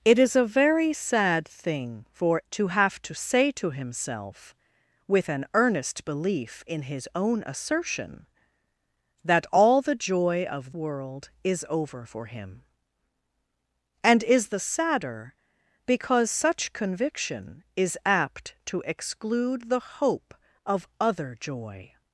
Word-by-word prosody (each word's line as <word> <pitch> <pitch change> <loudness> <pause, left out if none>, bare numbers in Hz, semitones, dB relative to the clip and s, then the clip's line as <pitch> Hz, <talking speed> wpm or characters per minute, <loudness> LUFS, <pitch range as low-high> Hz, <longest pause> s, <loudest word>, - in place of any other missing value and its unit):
It 230 +2 +8
is 260 -1 +5
a 255 -1 +6
very 305 +7 +4
sad 195 - +2
thing 120 -9 -7
for 170 -2 +1
to 205 -3 -1
have 195 +1 +3
to - - -9
say 255 - +3
to 195 -9 -4
himself, 120 - -8 0.5
with 195 -3 +2
an 140 -3 -3
earnest 215 - +2
belief 150 - -4
in 165 -3 -6
his 135 -2 -8
own 210 +4 0
assertion, 310 - -4 1.0
that 170 -1 +4
all 225 +9 +7
the 290 +2 0
joy 180 -4 0
of 135 -2 -9
world 140 -4 -8
is 185 -5 -1
over 145 -6 -4
for 115 0 -12
him; 110 -1 -14 1.4
and 235 -1 +7
is 240 -1 +4
the 200 - -3
sadder 180 - -2 0.5
because 245 -2 +3
such 320 +7 +1
conviction 185 - -4
is 185 -3 0
apt 200 0 +1
to - - -4
exclude 240 +2 -4
the 250 -1 +2
hope 280 - -3 0.3
of 195 -3 -2
other 165 - -1
joy. 110 -9 -10
180 Hz, 125 wpm, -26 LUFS, -, 1.4 s, It